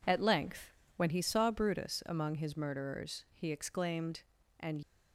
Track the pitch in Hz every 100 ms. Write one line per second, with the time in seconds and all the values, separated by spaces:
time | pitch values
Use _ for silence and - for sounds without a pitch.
0 | - 180 208 175 - - - _ _ -
1 | 170 175 - 220 226 214 214 175 - -
2 | - 165 151 151 156 151 147 139 139 -
3 | 151 - - - 165 147 - - 175 165
4 | 165 160 _ _ _ _ 165 151 147 _
5 | _